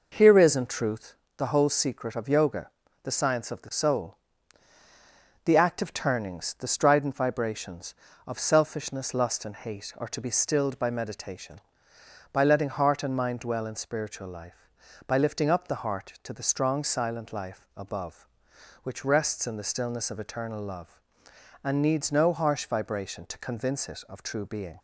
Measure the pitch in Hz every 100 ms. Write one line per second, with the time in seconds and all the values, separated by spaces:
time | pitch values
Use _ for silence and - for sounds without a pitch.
0 | _ - 214 196 165 139 123 - 113 110
1 | - _ _ - 135 147 143 - 143 -
2 | 113 117 117 147 151 98 - _ _ _
3 | - - 139 123 - 117 110 - 151 127
4 | 82 - _ _ _ _ _ _ _ _
5 | _ _ _ _ - 160 170 - 175 -
6 | 151 123 101 85 - - 127 - 147 147
7 | 139 - 127 123 113 107 - 87 - -
8 | - - - 127 - 156 156 147 - 135
9 | 131 127 120 - 107 101 117 104 - -
10 | 113 - 120 - - 147 139 127 120 120
11 | 107 101 - 92 - 73 _ _ _ _
12 | - - - 139 143 147 143 139 143 139
13 | 139 131 123 120 120 113 110 110 - 113
14 | 107 - 95 87 85 _ _ _ - -
15 | - 131 143 - 151 175 - 131 113 98
16 | - - - 123 - - 131 139 147 -
17 | 117 117 110 107 95 95 _ - 98 101
18 | 90 - _ _ _ - - - - -
19 | 135 147 151 - - 107 101 - 120 120
20 | - 107 104 - 113 107 101 92 82 _
21 | _ _ - - - - 139 139 151 156
22 | - 147 165 156 156 143 - 110 107 104
23 | 95 - 85 - - 113 131 135 - -
24 | - 98 - 113 98 107 92 80